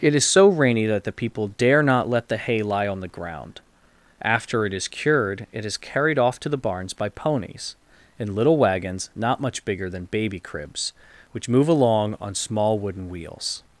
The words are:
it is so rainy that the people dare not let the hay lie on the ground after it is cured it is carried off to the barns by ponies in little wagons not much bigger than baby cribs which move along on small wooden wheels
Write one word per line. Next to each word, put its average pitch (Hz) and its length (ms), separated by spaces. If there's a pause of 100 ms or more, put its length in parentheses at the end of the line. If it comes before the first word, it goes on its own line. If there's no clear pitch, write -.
it 147 140
is 139 100
so 196 220
rainy 127 400
that 107 160
the 107 80
people 110 480
dare 139 240
not 127 260
let 120 180
the 113 100
hay 110 260
lie 101 240
on 95 140
the 92 60
ground 85 520 (640)
after 110 420
it 98 80
is 92 140
cured 104 680
it 110 100
is 104 140
carried 147 400
off 127 220
to - 100
the 147 80
barns 95 380
by 104 140
ponies - 680 (420)
in 104 160
little 131 240
wagons 95 580
not 117 240
much 131 240
bigger 95 280
than 92 180
baby 107 300
cribs - 540 (400)
which - 160
move 135 180
along 113 520
on 101 140
small 107 460
wooden 98 300
wheels 85 520 (200)